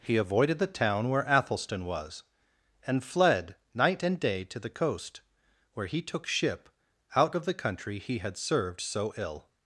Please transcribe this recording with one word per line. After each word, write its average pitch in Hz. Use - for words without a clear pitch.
He 117
avoided 113
the -
town 110
where 135
Athelstan 110
was, 80
and 131
fled 120
night 160
and 180
day 95
to -
the 113
coast, -
where 104
he 151
took -
ship -
out 151
of 170
the 190
country 101
he 123
had 95
served 92
so 107
ill. 78